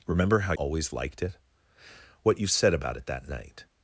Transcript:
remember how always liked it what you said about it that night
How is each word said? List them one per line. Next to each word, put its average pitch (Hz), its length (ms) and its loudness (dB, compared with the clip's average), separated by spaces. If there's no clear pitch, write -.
remember 92 320 4
how 95 160 -2
always 73 380 -2
liked 65 300 -6
it 95 140 -4
what 107 160 4
you 101 80 0
said 95 260 4
about 64 240 -2
it - 100 -12
that 65 220 -8
night 55 360 -12